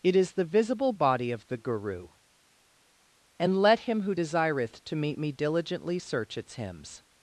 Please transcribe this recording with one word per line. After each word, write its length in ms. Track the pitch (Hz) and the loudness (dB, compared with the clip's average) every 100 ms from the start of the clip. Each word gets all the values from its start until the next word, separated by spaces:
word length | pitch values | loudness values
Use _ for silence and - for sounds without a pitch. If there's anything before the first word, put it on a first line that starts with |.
It 120 | 180 | 4
is 160 | 185 185 | 4 2
the 180 | - 170 | 0 2
visible 440 | 202 226 240 262 | 2 2 0 0
body 380 | 202 143 127 120 | 2 2 2 0
of 140 | 117 | -4
the 120 | - 120 | -6 -6
Guru. 520 | 127 110 104 90 87 _ _ _ _ _ _ _ _ _ _ _ _ - | -4 -4 -4 -6 -10 _ _ _ _ _ _ _ _ _ _ _ _ -2
And 240 | 175 190 | 0 4
let 200 | 202 226 | 6 4
him 220 | - 220 | 2 -2
who 120 | 196 | -2
desireth 720 | 175 160 165 160 143 117 - | -2 0 0 2 0 -4 -6
to 100 | - | -6
meet 220 | 156 151 139 | -2 -2 -2
me 140 | 151 | -6
diligently 680 | 131 147 165 160 180 - | -2 0 0 -2 -6 -4
search 420 | 180 - 131 110 - | -6 -4 -4 -4 -8
its 180 | - | -10
hymns.' 500 | - 101 85 71 - _ _ | -10 -10 -10 -16 -20 _ _